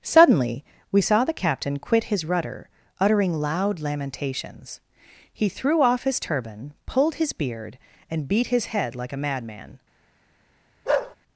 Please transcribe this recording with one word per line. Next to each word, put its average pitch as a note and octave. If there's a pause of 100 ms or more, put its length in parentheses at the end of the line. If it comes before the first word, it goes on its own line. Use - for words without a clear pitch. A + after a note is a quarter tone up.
Suddenly C#3+ (260)
we G3
saw G#3+
the D#4
captain C#3+
quit -
his F3
rudder, D#3+ (300)
uttering G3+
loud E3
lamentations. C#3 (540)
He G#3+
threw D#4
off B3
his -
turban, A#2+ (120)
pulled D4+
his D#4
beard, A2+ (320)
and D#3
beat G#3+
his B3
head B2+
like B2
a C#3
madman. A#2 (1600)